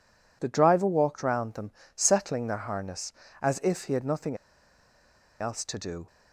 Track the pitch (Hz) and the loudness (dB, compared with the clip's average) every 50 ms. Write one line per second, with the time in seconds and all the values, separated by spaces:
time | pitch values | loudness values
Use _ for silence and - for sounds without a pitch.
0 | _ _ _ _ _ _ _ _ - 127 - 147 151 165 180 180 196 196 175 156 | _ _ _ _ _ _ _ _ -6 -2 4 6 8 8 8 6 4 2 4 4
1 | 147 143 - - - 131 123 120 117 113 110 - 107 104 _ - - - _ - | 2 2 0 -2 -2 0 0 0 -2 -4 -6 -10 -10 -10 _ -18 -20 -20 _ -2
2 | - - 196 196 - - 139 120 120 113 104 104 101 113 104 98 98 95 90 - | 2 4 4 2 2 -2 -4 -4 -2 -2 -4 -4 -4 -6 -6 -6 -6 -8 -10 -10
3 | - - _ - - - - - - 139 135 - - 185 180 - - - 139 127 | -12 -12 _ -18 -20 -20 -12 -2 0 0 0 2 0 0 0 0 -4 -2 -2 -2
4 | 127 135 156 151 - 160 127 - _ _ _ _ _ _ _ _ _ _ _ _ | 0 -2 -4 -4 -4 -8 -8 -8 _ _ _ _ _ _ _ _ _ _ _ _
5 | _ _ _ _ _ _ _ _ 104 117 113 - - - - 104 - 92 85 85 | _ _ _ _ _ _ _ _ -6 -6 -6 -8 -10 -8 -8 -8 -6 -6 -8 -8
6 | 85 - _ _ _ _ | -10 -14 _ _ _ _